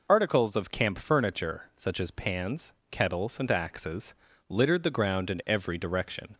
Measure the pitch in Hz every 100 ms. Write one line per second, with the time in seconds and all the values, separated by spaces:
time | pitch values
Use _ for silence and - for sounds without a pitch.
0 | - 214 196 139 113 104 95 - 107 92
1 | - 151 107 - 82 80 - _ 95 90
2 | 87 - 107 90 92 151 - _ _ -
3 | 95 87 104 - 127 98 82 - 85 87
4 | - - _ _ _ 95 131 175 165 127
5 | 101 95 92 90 - 107 92 85 85 92
6 | 90 - -